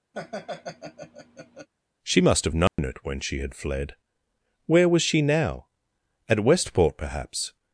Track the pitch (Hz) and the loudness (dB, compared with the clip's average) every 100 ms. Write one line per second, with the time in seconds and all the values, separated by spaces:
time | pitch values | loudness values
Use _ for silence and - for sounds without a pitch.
0 | _ 214 170 202 - 185 180 - 151 - | _ -16 -12 -14 -12 -14 -14 -16 -18 -18
1 | - - - - - - - _ _ _ | -20 -20 -20 -20 -20 -20 -20 _ _ _
2 | - 185 180 101 - 80 87 - 67 - | 2 4 6 4 0 2 2 2 -6 -8
3 | 73 67 - 69 69 - 76 67 73 - | -10 -8 -6 -6 -8 -8 -6 -6 -6 -12
4 | _ _ _ _ _ _ - 165 175 170 | _ _ _ _ _ _ 0 2 4 2
5 | - 160 143 156 117 65 _ _ _ _ | 2 0 2 0 -2 -6 _ _ _ _
6 | _ _ - 107 107 180 - - 80 - | _ _ -2 2 4 2 2 2 2 2
7 | 76 76 60 - - _ _ | -8 -8 -8 -10 -10 _ _